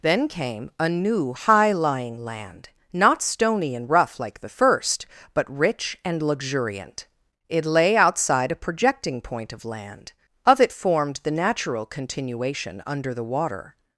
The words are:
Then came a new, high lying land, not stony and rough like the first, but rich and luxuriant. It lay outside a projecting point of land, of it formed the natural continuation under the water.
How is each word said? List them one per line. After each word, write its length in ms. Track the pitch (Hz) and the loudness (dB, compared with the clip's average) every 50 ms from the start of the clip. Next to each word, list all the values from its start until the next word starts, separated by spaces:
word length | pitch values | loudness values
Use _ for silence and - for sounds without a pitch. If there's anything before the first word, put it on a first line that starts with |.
Then 260 | - 160 170 220 285 | 2 2 2 2 0
came 440 | 302 - 175 139 123 113 107 120 - _ - | -2 -2 -4 -4 -4 -4 -8 -10 -12 _ -2
a 100 | 160 165 | -2 0
new, 440 | 170 175 185 208 233 208 147 123 | 0 0 0 0 0 0 0 -2
high 420 | 127 - - - 220 208 214 214 202 | -4 -2 4 6 6 6 6 4 4
lying 500 | 175 160 151 139 131 123 120 117 117 117 | 2 0 0 0 -2 -4 -8 -10 -10 -10
land, 460 | 117 113 107 107 92 87 - - - _ _ _ _ - | -10 -10 -10 -12 -14 -16 -20 -20 -20 _ _ _ _ 0
not 280 | 180 196 240 302 302 | 4 6 6 6 4
stony 540 | - - - - 226 226 220 208 165 139 123 | -2 -6 -2 0 0 2 2 0 -2 -2 -4
and 140 | 120 120 120 | -6 -2 4
rough 300 | 156 175 151 - - - | 4 4 4 2 -2 -8
like 220 | 123 107 _ - | -8 -8 _ -12
the 80 | - 110 | -16 -14
first, 560 | - - 254 262 185 - - - - - - - - - - _ _ | 0 4 4 4 4 4 0 -4 -6 -6 -8 -18 -20 -20 -20 _ _
but 160 | 151 139 - | -2 -2 -2
rich 480 | 135 139 151 202 240 - - - - _ - | 0 2 2 2 2 -2 -8 -10 -10 _ -6
and 180 | 175 170 160 151 | -4 -4 -2 0
luxuriant. 840 | 151 147 135 135 131 139 135 120 110 101 98 90 67 _ - - _ _ _ _ _ _ _ _ _ | 0 -2 -2 -4 -4 -2 -2 -2 -2 -4 -8 -12 -12 _ -16 -16 _ _ _ _ _ _ _ _ _
It 160 | 180 165 156 | -4 -2 0
lay 320 | 156 160 165 165 190 220 | 2 4 4 4 4 6
outside 540 | 220 185 170 185 - - - 143 127 127 131 | 6 4 4 4 0 0 0 2 0 0 -2
a 40 | 165 | -4
projecting 680 | - - - 170 160 233 262 269 _ - 160 131 120 | -6 -6 -8 -4 2 2 2 2 _ -8 -8 -8 -8
point 320 | - - 127 117 110 - 120 | -8 -8 -10 -10 -10 -12 -14
of 120 | 104 - | -12 -10
land, 480 | 113 113 110 101 101 104 101 - - _ _ _ _ _ _ _ | -10 -10 -10 -12 -14 -16 -18 -20 -20 _ _ _ _ _ _ _
of 160 | 240 269 262 | 4 6 6
it 100 | 254 - | 4 2
formed 500 | - - - 190 170 156 147 143 139 - _ | 2 -4 -2 0 2 2 0 -2 -4 -6 _
the 80 | 156 | -4
natural 540 | 151 160 175 208 233 - - 165 127 110 110 | -2 0 0 -2 -2 -2 -4 -4 -4 -6 -6
continuation 960 | _ - 147 131 123 - 147 135 127 120 117 123 135 143 - - 92 90 98 - | _ -10 -10 -10 -8 -8 -8 -6 -6 -6 -4 -6 -6 -6 -6 -10 -10 -12 -12 -10
under 260 | - 143 143 135 135 123 | -8 -8 -6 -6 -6 -6
the 100 | 120 117 | -6 -6
water. 520 | 113 127 143 165 151 98 92 - 151 _ _ _ _ _ | -4 -2 -2 -2 -2 -6 -8 -12 -16 _ _ _ _ _